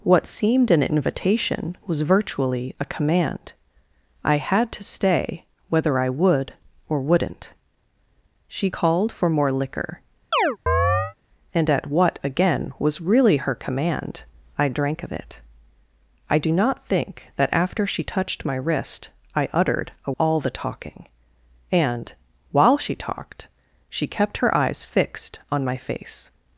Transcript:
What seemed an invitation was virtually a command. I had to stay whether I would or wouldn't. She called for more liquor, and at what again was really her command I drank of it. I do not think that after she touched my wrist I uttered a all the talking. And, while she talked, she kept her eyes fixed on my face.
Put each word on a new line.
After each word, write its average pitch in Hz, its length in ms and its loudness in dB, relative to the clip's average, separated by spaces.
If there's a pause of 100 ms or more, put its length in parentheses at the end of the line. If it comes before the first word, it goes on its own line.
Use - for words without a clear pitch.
What - 220 6
seemed 240 460 2
an 156 100 6
invitation - 1040 0
was 156 160 -2
virtually 131 800 0
a - 60 -2
command. 147 680 -2 (720)
I 147 120 4
had 208 340 0
to - 120 -8
stay - 640 -2 (240)
whether 156 300 2
I 127 100 2
would 139 440 2 (360)
or 147 120 -2
wouldn't. 143 500 0 (960)
She - 240 -2
called 180 420 2
for - 180 0
more 147 220 2
liquor, 135 500 -4 (1500)
and 160 160 2
at 143 180 0
what 165 360 2
again 139 560 0
was 151 220 0
really 208 340 4
her 131 180 -2
command - 680 -4 (340)
I 147 120 2
drank 147 340 -2
of - 80 -10
it. - 300 -10 (880)
I 156 80 4
do 156 160 2
not 214 280 0
think - 540 -4
that - 160 0
after 185 340 0
she - 180 -4
touched - 420 -4
my 135 100 -2
wrist 131 540 -4 (260)
I 143 160 0
uttered 143 400 0 (140)
a 139 120 -2
all 160 220 2
the 135 100 -2
talking. - 560 -8 (640)
And, 127 420 0 (380)
while 185 280 6
she - 180 -4
talked, - 520 -10 (400)
she - 200 -4
kept - 300 -2
her 247 140 2
eyes - 320 0
fixed - 540 -4 (140)
on 143 120 0
my 131 120 -2
face. - 560 -10 (260)